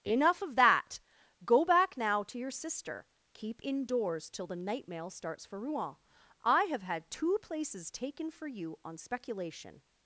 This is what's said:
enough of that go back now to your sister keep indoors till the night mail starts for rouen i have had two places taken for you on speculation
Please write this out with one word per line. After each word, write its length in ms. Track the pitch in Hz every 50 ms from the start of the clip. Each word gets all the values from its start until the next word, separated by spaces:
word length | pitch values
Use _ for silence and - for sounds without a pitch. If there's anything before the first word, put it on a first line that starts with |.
| _
enough 380 | 202 214 254 294 339 359 -
of 140 | 403 320 240
that 440 | 233 247 226 165 147 - _ - - _ _ _ _ - _ _ _ 180
go 180 | - 233 269 330
back 320 | 349 349 349 381 381 -
now 280 | 262 226 214 202 208 202
to 160 | - - 240
your 100 | 247 269
sister 560 | 254 - - 320 - - - - 120 101 - _ _ _ _ _ _
keep 300 | - - 214 233 - -
indoors 680 | 277 269 277 269 233 254 247 220 180 165 160 - -
till 160 | - - 185
the 80 | 165 185
night 320 | 175 180 196 220 277 -
mail 240 | - 175 165 165 185
starts 340 | - - - 165 160 - -
for 140 | - 202 196
rouen 360 | 226 285 302 254 180 143 151 _ _ _ _ - - _ - _ -
i 200 | 226 262 330 403
have 160 | 370 302 226
had 300 | 190 180 175 160 165 _
two 260 | - - 311 339 392 427 -
places 480 | - 330 311 311 - - 190 160 -
taken 400 | - - 240 277 - - 320 320
for 160 | - - 311
you 320 | 302 254 208 165 160 165 _ _
on 140 | 165 165
speculation 840 | 160 - - 247 247 - - 226 190 180 165 156 - - 92 - 139 _ _ _ _ _